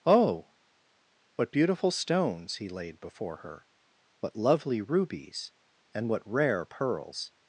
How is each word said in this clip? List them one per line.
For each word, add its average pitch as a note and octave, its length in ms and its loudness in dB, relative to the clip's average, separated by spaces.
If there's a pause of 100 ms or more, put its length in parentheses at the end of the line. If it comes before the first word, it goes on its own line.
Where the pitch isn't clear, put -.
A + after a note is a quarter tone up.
Oh! E3 460 6 (840)
what A#2+ 160 0
beautiful E3+ 380 2
stones C#3 640 -2
he G2+ 120 -8
laid F2 320 -8
before F2 380 -10
her; D2+ 280 -16 (540)
what - 160 -6
lovely B2+ 440 2
rubies, G2+ 720 -4 (420)
and A2+ 140 -4
what A2 180 -2
rare A2 380 0
pearls! - 680 -6 (180)